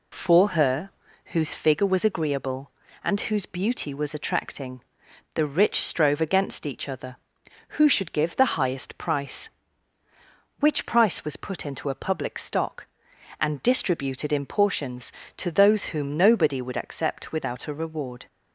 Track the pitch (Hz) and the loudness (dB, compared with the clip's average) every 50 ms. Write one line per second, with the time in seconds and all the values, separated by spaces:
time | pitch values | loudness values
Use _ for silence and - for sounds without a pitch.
0 | _ _ - - - - 170 175 196 202 - 160 147 131 127 143 190 196 _ _ | _ _ -16 -8 2 6 6 6 6 4 4 2 2 2 2 -2 -4 -10 _ _
1 | _ _ _ _ _ - - 170 160 - - - - 156 151 - 202 190 185 180 | _ _ _ _ _ -4 -2 0 0 0 -2 0 2 2 4 4 2 2 2 2
2 | - 214 - 170 160 147 139 139 - 139 131 131 135 _ _ _ _ _ - - | 2 0 0 0 -2 -2 -2 -2 -2 -4 -6 -6 -8 _ _ _ _ _ -20 -6
3 | - - 196 202 - - 214 208 - _ - 175 185 220 247 - - 147 139 139 | -2 -2 -2 -2 -2 -2 -2 -2 -2 _ -4 -2 -2 0 0 -2 -4 -6 -4 -4
4 | 151 139 - 151 - - 170 - - - - - 135 127 127 123 _ _ _ _ | -4 -4 -4 -6 -4 -2 -2 -2 -2 -4 -10 -8 -8 -8 -8 -10 _ _ _ _
5 | _ _ - - _ _ _ - 156 143 139 160 208 - - - - - - - | _ _ -20 -20 _ _ _ -2 -2 0 4 2 2 2 2 -2 -2 -2 2 2
6 | 156 143 147 147 160 151 - 190 196 - - - - 151 131 - - - 135 - | 4 4 4 2 0 2 2 2 2 2 -4 -4 -4 -6 -6 -6 -6 -8 -6 -8
7 | - 127 131 _ _ _ _ _ _ - - - _ _ - - 302 294 - - | -8 -12 -12 _ _ _ _ _ _ -20 -20 -20 _ _ 0 2 4 4 4 2
8 | 180 - - 151 151 175 - - 262 - - 165 139 127 131 - - - - _ | -2 -2 0 0 0 0 2 2 2 2 2 0 0 0 0 -4 -8 -12 -12 _
9 | - 175 156 143 139 - - - - - _ _ _ _ _ _ _ _ _ _ | -2 -2 0 0 0 -2 -4 -4 -4 -6 _ _ _ _ _ _ _ _ _ _
10 | _ _ _ _ _ _ _ _ _ _ _ _ - 202 - - - - - 233 | _ _ _ _ _ _ _ _ _ _ _ _ 2 2 2 2 -6 0 2 4
11 | 226 190 - - - 156 - - - - 190 - - 147 139 - - 143 131 _ | 4 4 2 -2 -2 -4 -8 -8 -8 -8 -8 -6 -4 -6 -6 -4 -4 -4 -4 _
12 | - - 190 156 143 110 _ - - - - 190 143 - _ - - _ _ _ | -2 -4 -2 -2 -2 -6 _ -6 -8 -2 -2 -2 -2 -2 _ -14 -20 _ _ _
13 | _ _ _ _ - - - _ - 151 151 135 - 240 254 - - - 175 - | _ _ _ _ -20 -20 -6 _ -2 -2 -2 0 2 2 2 2 2 0 -2 0
14 | 143 135 131 - - 143 147 143 143 - - - 202 202 - - 151 127 123 123 | 0 -4 -4 -2 -2 0 0 -2 -2 -2 2 2 2 2 2 -4 -4 -6 -6 -8
15 | - - - - - - _ - - 175 156 196 202 208 214 208 - - - 151 | -10 -12 -12 -16 -20 -18 _ -6 -6 0 4 6 6 6 6 4 0 -2 -2 -2
16 | 143 139 147 156 180 214 233 185 165 147 139 131 123 127 120 123 - _ - - | -2 -2 2 4 6 6 6 6 4 2 2 -2 -4 -4 -4 -6 -6 _ -6 -2
17 | 160 - - - - - - 156 147 127 123 127 - 156 143 147 165 160 156 156 | -2 -2 -2 -4 -12 -6 -6 -4 -4 -4 -6 -6 -6 -8 -6 -6 -6 -6 -4 -6
18 | 139 127 123 123 - _ _ _ _ _ | -6 -6 -8 -12 -14 _ _ _ _ _